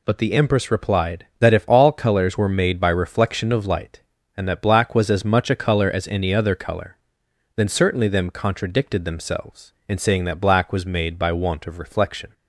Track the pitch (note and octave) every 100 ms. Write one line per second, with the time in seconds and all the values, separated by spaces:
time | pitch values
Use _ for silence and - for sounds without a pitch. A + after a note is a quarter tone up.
0 | - G#2 A2 A#2+ D3 C3+ - A2 - F#2+
1 | E2 E2+ - _ A#2 G#2+ - A#2+ D3 -
2 | A#2 G2+ F#2 G2 G2+ F#2+ F#2 F2+ F2+ F2
3 | F2 - A2+ - A2+ A#2 G2+ E2+ - -
4 | _ _ _ - F#2 F2 G#2+ A2 A#2 A#2
5 | G#2 G2+ G#2+ A#2 - C3+ - G#2 G2 F#2
6 | - G2+ F#2+ G2+ G#2 F#2 - E2+ F#2 _
7 | _ _ _ _ _ - G2+ - F#3 B2+
8 | G#2+ G2 F2+ - G2+ F#2+ F#2+ F#2+ C#3 G2+
9 | E2+ E2 - - - - - _ - G2
10 | - F#2+ F2 E2+ G2 F#2 - G2 F2+ F2
11 | E2 F2 E2+ F2 F2 E2 E2 E2+ - -
12 | G2+ - - _